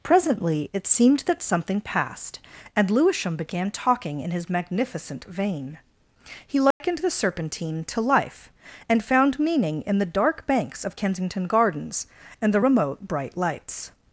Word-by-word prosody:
Presently 220 - +2
it 195 -1 -4
seemed 255 +4 +7
that 350 -1 -1
something 190 +2 -1
passed - - -4 0.4
and 210 -3 +4
Lewisham 245 - +3
began 175 +4 -4
talking 205 - -1
in 170 - -6
his 175 0 -5
magnificent 175 - -4
vein. 175 -7 -5 0.7
He 280 - 0
likened 275 +5 +2
the 365 +1 0
Serpentine 165 - -3
to 225 - -3
Life, 270 +4 +1 0.4
and 230 -1 +4
found 260 +3 +4
Meaning 275 - 0
in 200 -1 0
the 200 - +2
dark 200 - 0
banks 265 -6 -1
of 195 - -6
Kensington 185 -2 -3
Gardens 190 - +1 0.3
and 215 -1 +3
the 205 - +4
remote 210 - +2
bright 145 -8 -5
lights. 175 -4 -4
200 Hz, 150 wpm, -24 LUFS, 170-255 Hz, 0.7 s, seemed